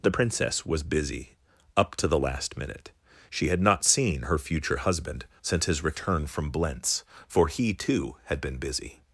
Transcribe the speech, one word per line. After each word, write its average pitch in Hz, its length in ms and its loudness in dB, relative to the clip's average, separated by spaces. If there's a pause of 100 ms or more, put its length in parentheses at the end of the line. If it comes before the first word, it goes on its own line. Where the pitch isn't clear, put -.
The 104 60 6
princess - 560 0
was 80 200 -2
busy 73 500 -4 (420)
up 98 200 2
to - 100 -2
the 78 120 2
last 67 380 -2
minute. - 360 -10 (380)
She - 160 -2
had 87 140 2
not 98 220 4
seen 87 400 2
her 82 140 2
future 73 400 -2
husband 80 480 -2 (160)
since - 260 0
his 78 180 0
return 78 420 0
from 76 240 -4
Blentz, 78 540 -2 (240)
for 85 180 6
he, 113 260 0
too, 82 520 0
had 71 160 -2
been 67 160 -4
busy. - 440 -6 (120)